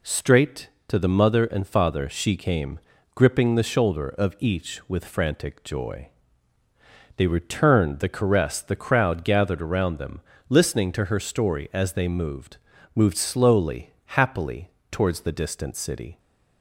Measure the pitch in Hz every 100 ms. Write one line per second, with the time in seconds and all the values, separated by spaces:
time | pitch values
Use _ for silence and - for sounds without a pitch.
0 | - - - 127 147 - - _ - 101
1 | 92 95 107 113 117 98 95 104 85 71
2 | 69 - 110 92 - 82 69 76 _ _
3 | _ - 127 - 120 117 110 - 113 76
4 | 69 - 98 - 123 87 - - - 90
5 | - - 80 76 76 - - 71 58 50
6 | 71 _ _ _ _ _ _ _ _ -
7 | _ - 92 85 - - 151 123 80 71
8 | 95 - 98 98 73 - - 101 - 127
9 | 95 82 85 101 95 82 82 92 92 76
10 | 67 67 _ _ _ 135 175 120 92 85
11 | 98 104 - - 107 76 - 95 95 -
12 | 90 87 78 69 - - _ _ - -
13 | 104 - - 123 123 110 80 62 - _
14 | _ - 127 - 73 60 - _ _ -
15 | 98 80 87 78 78 - 71 - - 60
16 | 57 - _ _ _ _